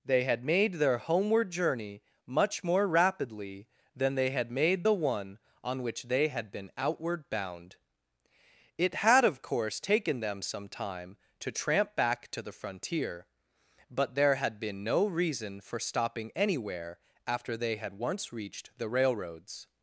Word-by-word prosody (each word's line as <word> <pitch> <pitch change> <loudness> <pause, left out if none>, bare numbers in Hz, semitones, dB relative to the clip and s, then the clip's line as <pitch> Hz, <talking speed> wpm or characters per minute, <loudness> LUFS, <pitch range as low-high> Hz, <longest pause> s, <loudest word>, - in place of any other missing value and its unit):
They 130 -1 +3
had 120 -2 0
made 180 +7 +4
their 140 -6 +3
homeward 195 - +2
journey 120 - -1 0.2
much 155 - +1
more 185 +3 +3
rapidly 115 - +1 0.3
than 135 +1 +1
they 130 -1 +2
had 125 -3 -1
made 165 - +2
the 215 0 +5
one 110 - -2 0.2
on 130 +1 -3
which 120 0 -4
they 130 +5 +3
had 115 -7 -6
been 95 -1 -10
outward 160 +3 -2
bound. 90 -4 -6 1.0
It 180 +1 +1
had 240 +4 +8
of 135 -9 +2
course 110 -2 -2
taken 200 - +2
them 100 -2 -3
some 100 +1 -4
time 95 0 -8 0.2
to - - -4
tramp - - +1
back - - +1
to - - -5
the - - -10
frontier, 95 - -5 0.6
but - - -1
there 140 -1 +5
had 110 -6 -2
been 100 -2 -6
no 155 - +3
reason 145 - -2
for 115 +4 -7
stopping 115 -1 -2
anywhere 105 - -2 0.3
after 120 -1 -2
they 115 -1 -1
had 100 -2 -8
once 180 - -2
reached 105 -4 -9
the 115 - -3
railroads. 110 -10 -1
125 Hz, 155 wpm, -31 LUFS, 105-165 Hz, 1.0 s, had